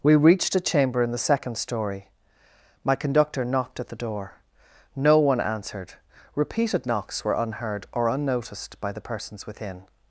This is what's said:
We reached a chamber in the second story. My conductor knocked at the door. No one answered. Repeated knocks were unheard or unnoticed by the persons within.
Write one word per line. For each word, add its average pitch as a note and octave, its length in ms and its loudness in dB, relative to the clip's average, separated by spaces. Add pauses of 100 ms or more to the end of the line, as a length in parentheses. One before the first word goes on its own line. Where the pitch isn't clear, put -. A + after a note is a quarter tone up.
We D3+ 120 8
reached D#3+ 400 6
a F#3 40 4
chamber B2+ 440 2
in A#2+ 80 0
the A#2+ 80 -4
second C3 400 0
story. G#2 480 -6 (760)
My C3+ 120 2
conductor C#3 500 0
knocked B2+ 340 -4
at B2 100 -8
the A2+ 60 -12
door. G#2+ 460 -8 (540)
No D3+ 240 4
one C#3 200 2
answered. G#2 540 -6 (400)
Repeated E3 540 0
knocks A2 360 -4
were G#2+ 100 0
unheard G#2+ 580 -4
or A#2 180 0
unnoticed B2+ 720 -4
by G#2 100 -4
the G#2 100 -10
persons - 440 -10
within. G2 380 -10 (260)